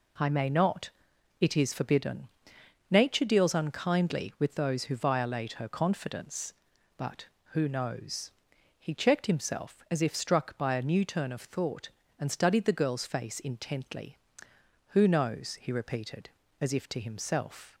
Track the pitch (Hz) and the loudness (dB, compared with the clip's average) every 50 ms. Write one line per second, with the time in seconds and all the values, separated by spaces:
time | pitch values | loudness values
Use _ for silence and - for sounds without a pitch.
0 | _ _ _ - 151 143 147 147 139 135 139 165 190 185 - - - - _ _ | _ _ _ -2 0 2 2 2 0 2 4 4 4 4 2 -4 -12 -16 _ _
1 | _ _ _ _ _ _ _ _ - - - 156 139 123 - - 131 - 147 135 | _ _ _ _ _ _ _ _ 2 2 4 2 2 2 0 -4 2 4 4 2
2 | - - 127 - 139 - _ _ _ - - - - - _ _ _ _ 185 196 | 2 0 -6 -6 -12 -16 _ _ _ -20 -20 -20 -20 -20 _ _ _ _ 6 6
3 | 247 285 - - 285 208 226 202 185 165 - 165 156 151 - - - 180 175 180 | 6 6 2 -2 2 4 4 4 4 4 2 0 -2 -2 -6 -4 -2 2 2 2
4 | 180 170 - 143 - 98 - _ 147 139 - - 147 139 131 127 - - 139 117 | 2 2 0 -4 -6 -8 -2 _ -2 0 0 -2 0 0 0 -2 -2 -4 -4 -2
5 | - 143 131 127 123 120 123 120 113 110 - - 117 110 - - 156 180 202 - | 0 0 2 0 0 -2 -4 -6 -6 -8 -8 -10 -10 -8 -2 0 0 0 0 0
6 | - - - - - - - - - - _ _ _ _ _ _ _ _ _ - | -4 -8 -8 -8 -10 -10 -12 -12 -12 -12 _ _ _ _ _ _ _ _ _ -10
7 | 135 127 - - - _ _ _ _ _ - 160 156 143 135 135 127 117 117 110 | -10 -10 -10 -12 -20 _ _ _ _ _ -2 -2 -2 0 -2 -2 -4 -4 -6 -10
8 | 110 - - - - - _ _ _ _ _ _ _ _ _ _ _ - 156 - | -10 -10 -10 -10 -10 -12 _ _ _ _ _ _ _ _ _ _ _ -8 -6 2
9 | - 240 285 285 - - 180 143 - - - - - - - _ - _ 170 147 | 4 4 4 4 2 0 0 0 0 -4 -6 -6 -6 -10 -14 _ -6 _ 0 0
10 | 160 151 - - - - 180 160 - - - - 143 131 131 127 123 143 170 196 | 0 0 0 -4 0 2 2 2 2 -2 -6 -2 0 0 0 0 0 2 2 2
11 | 196 - - 175 143 127 123 120 - - - 185 180 151 - 143 - - _ _ | 2 0 -2 -4 -4 -4 -6 -10 -12 -8 -4 -2 -2 -2 -4 -6 -12 -18 _ _
12 | _ _ _ _ 143 143 - _ - 180 185 226 202 - 185 - 151 135 123 127 | _ _ _ _ -4 -4 0 _ 4 4 4 4 4 2 2 2 0 0 0 -4
13 | - - - 131 120 113 - - - 139 123 117 - - 147 135 135 _ - - | -4 -4 -4 -6 -4 -6 -10 -8 -6 -6 -6 -6 -6 -6 -6 -6 -6 _ -10 -12
14 | 107 127 - _ _ _ _ - - _ _ _ _ _ _ _ _ _ - 196 | -12 -12 -16 _ _ _ _ -20 -20 _ _ _ _ _ _ _ _ _ 4 4
15 | 208 196 175 156 135 117 110 - 127 - - - - - 120 123 113 - - 113 | 6 6 6 4 2 0 -2 -6 -8 -12 -12 -8 -6 -4 -4 -4 -4 -4 -6 -6
16 | 107 - - 107 - - _ _ _ _ _ _ 147 131 139 135 - - - 127 | -6 -8 -12 -14 -16 -20 _ _ _ _ _ _ -2 0 0 -2 -2 -4 -8 -6
17 | 101 117 110 104 - - 165 147 110 104 - - - - - _ | -6 -6 -8 -8 -4 -2 -2 -2 -2 -6 -12 -18 -20 -20 -20 _